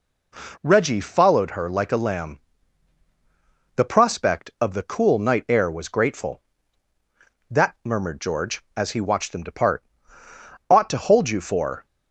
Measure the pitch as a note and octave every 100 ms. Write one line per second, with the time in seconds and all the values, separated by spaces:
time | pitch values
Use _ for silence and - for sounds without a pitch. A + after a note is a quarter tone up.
0 | _ _ _ - - - C#3+ G#3 D#3+ A2
1 | - - F#3+ C#3 F#2 G2+ F2 F#2 G2+ A#2
2 | A2+ F#2 D#2+ D2 _ _ _ _ _ _
3 | _ _ _ _ _ _ _ - - G#3+
4 | A#3 - G#2 E2+ - _ A2+ G2 - -
5 | A3+ A#2 G#2+ A#2+ - A#2+ F2+ D#2+ D#2 A2
6 | A#2+ - D#2 C2+ _ _ _ _ _ _
7 | _ _ _ _ _ C3 E3+ _ A#2 A2
8 | F#2 C#2+ F#2 D#2 F#2 - _ - G2+ A#2
9 | G2 G2+ - F#2+ E2+ - A#2 D#2+ _ _
10 | _ - - - - - _ G3 G#3 C#3
11 | - A3+ C#3+ G#2 - F#2+ D2 B1+ _ _
12 | _